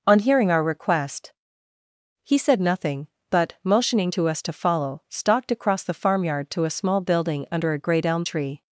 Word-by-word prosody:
On 205 0 +9
hearing 255 -1 +4
our 165 -2 +3
request, 155 -2 -2 0.9
he 280 - +3
said 280 -5 +3
nothing, 170 -6 -2 0.2
but, 170 -2 +2
motioning 205 -1 +2
to 170 -2 0
us 160 -1 -2
to 170 - -5
follow, 155 -4 -2
stalked 235 +4 0
across 200 -5 0
the 175 - -4
farmyard 165 -8 -1
to 165 - -1
a - - -1
small 190 +4 -1
building 170 -5 -1
under 165 -2 -1
a 150 - -3
great 165 +2 0
elm 165 0 0
tree. 150 -4 -4
170 Hz, 180 wpm, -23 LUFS, 160-195 Hz, 0.9 s, On